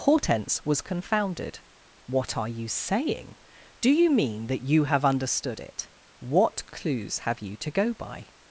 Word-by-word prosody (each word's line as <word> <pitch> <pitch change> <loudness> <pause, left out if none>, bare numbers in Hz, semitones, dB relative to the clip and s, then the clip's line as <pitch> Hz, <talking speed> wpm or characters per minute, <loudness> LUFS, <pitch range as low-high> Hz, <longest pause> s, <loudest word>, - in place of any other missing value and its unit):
Hortense 280 - +3
was 150 -1 +2
confounded: 190 0 -2 0.5
"What 130 +1 -1
are 110 0 -2
you 115 -1 -6
saying? 215 - -1 0.5
Do 255 +2 +6
you 340 +4 +6
mean 115 - +1
that 130 0 -3
you 150 +3 +4
have 145 -1 +2
understood 130 -2 +1
it? - - -8 0.3
What 170 - +2
clues 130 - -3
have 115 0 -2
you 100 -1 -9
to 155 - -5
go 200 +9 +1
by?" - - -11
145 Hz, 155 wpm, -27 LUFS, -, 0.5 s, Do